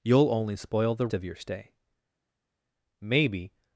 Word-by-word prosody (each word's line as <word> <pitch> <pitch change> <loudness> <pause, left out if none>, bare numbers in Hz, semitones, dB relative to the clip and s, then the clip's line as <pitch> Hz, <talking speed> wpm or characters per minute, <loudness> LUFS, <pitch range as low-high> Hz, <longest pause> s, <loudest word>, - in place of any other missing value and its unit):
You'll 130 +6 +6
only 110 -3 -1
spoil 110 +4 -1
the 125 +1 -1
of 95 - -2
your 90 -2 -9
stay, - - -11 1.3
maybe.... 105 -5 +1
110 Hz, 130 wpm, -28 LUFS, 100-125 Hz, 1.3 s, You'll